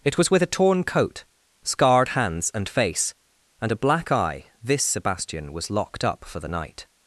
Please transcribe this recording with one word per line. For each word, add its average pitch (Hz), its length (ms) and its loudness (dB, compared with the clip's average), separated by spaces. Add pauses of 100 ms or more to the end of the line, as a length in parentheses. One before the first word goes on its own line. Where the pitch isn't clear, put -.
It - 140 0
was 175 140 2
with 185 100 6
a 175 60 2
torn 185 360 2
coat, - 420 -2 (380)
scarred 127 460 4
hands 87 440 -2
and 101 140 -4
face, - 460 -2 (480)
and 110 100 -2
a 113 40 2
black 151 360 0
eye 85 340 -2 (180)
this 135 200 0
Sebastian 82 720 -4
was 82 180 -8
locked 101 340 -4
up - 200 -2
for - 160 -10
the 80 80 -8
night. 82 420 -8 (180)